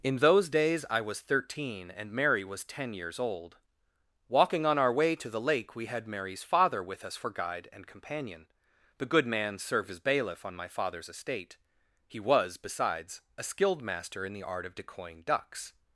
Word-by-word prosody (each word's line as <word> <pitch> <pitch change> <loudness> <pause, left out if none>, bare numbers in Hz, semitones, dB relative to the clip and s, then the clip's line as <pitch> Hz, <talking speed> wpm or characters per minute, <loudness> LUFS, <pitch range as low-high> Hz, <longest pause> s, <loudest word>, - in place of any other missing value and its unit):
In 135 0 +1
those 170 +7 +8
days 155 +1 +3
I 115 - +3
was 105 -2 -5
thirteen, 125 -8 -2
and 105 +2 -10
Mary 135 -3 +4
was 100 0 -8
ten 130 -6 -7
years 85 0 -8
old. 85 -9 -5 0.7
Walking 180 -3 +5
on 150 -2 +5
our 130 -2 +6
way 160 +6 +4
to 145 -6 -9
the 110 -1 -4
lake 120 -5 0
we 115 -1 -6
had 115 -1 -6
Mary's 95 -3 -6
father 180 - +4
with 95 +1 -10
us - - -7
for - - -5
guide - - -6
and - - -17
companion. 115 - -9 0.5
The - - -4
good 160 -6 +5
man 105 -3 -1
served 95 +1 -1
as 90 - -11
bailiff 135 +10 +1
on 95 -2 -9
my 85 - -8
father's - - -5
estate. - - -7 0.5
He - - -11
was, - - +4
besides, - - -3 0.2
a - - -8
skilled 190 -8 +1
master 95 -3 -5
in 95 - -8
the 100 -2 -11
art 90 -1 -6
of 90 0 -12
decoying 85 -3 -13
ducks. - - -2
115 Hz, 190 wpm, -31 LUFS, 95-150 Hz, 0.7 s, those